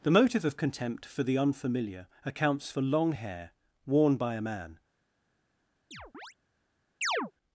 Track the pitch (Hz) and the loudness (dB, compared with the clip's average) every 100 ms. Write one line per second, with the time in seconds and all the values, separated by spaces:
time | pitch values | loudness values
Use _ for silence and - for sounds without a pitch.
0 | 151 180 247 226 160 - 147 - 120 113 | 8 6 6 4 0 0 -4 -2 -6 -6
1 | - - 127 131 139 139 131 123 110 92 | -8 -4 0 2 2 0 -2 -2 -4 -8
2 | 90 _ 147 - 151 143 - 139 135 151 | -16 _ -10 -2 -2 -2 -4 -4 0 2
3 | 165 139 110 90 85 _ _ _ - 143 | 0 -2 -8 -10 -12 _ _ _ 0 4
4 | 151 127 120 113 110 104 82 80 _ _ | 4 2 -2 -4 -4 -6 -10 -16 _ _
5 | _ _ _ _ _ _ _ _ _ - | _ _ _ _ _ _ _ _ _ -20
6 | 403 381 - _ _ _ _ _ _ _ | -18 -18 -18 _ _ _ _ _ _ _
7 | - 554 247 _ _ | -4 -2 -4 _ _